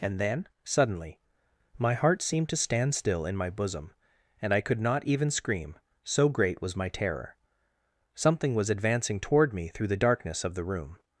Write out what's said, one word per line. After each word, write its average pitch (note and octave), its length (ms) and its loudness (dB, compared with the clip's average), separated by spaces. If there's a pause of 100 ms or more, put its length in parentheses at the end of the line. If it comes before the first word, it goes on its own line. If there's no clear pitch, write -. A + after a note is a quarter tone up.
And G2 180 -4
then, G#2+ 280 -2 (160)
suddenly, F2+ 560 0 (580)
my A#2+ 160 0
heart D#3 280 2
seemed D#3+ 280 -2
to D#3 80 -2
stand B2+ 380 0
still E2+ 300 0
in F#2+ 120 -2
my F#2 120 -2
bosom, F2+ 440 -6 (480)
and G2+ 120 0
I G2+ 60 4
could A2 220 -2
not A#2+ 240 0
even C#3+ 240 2
scream, E2+ 480 -4 (260)
so - 240 2
great G#2+ 340 2
was F#2 140 -4
my F#2 140 -2
terror. E2 480 -4 (800)
Something D#3 400 2
was G#2 140 2
advancing G#2+ 500 0
toward D3 340 4
me E2+ 160 -6
through - 180 -4
the G2 80 2
darkness A#2 480 0
of F2 120 -4
the F2+ 80 -4
room. E2+ 340 -6 (220)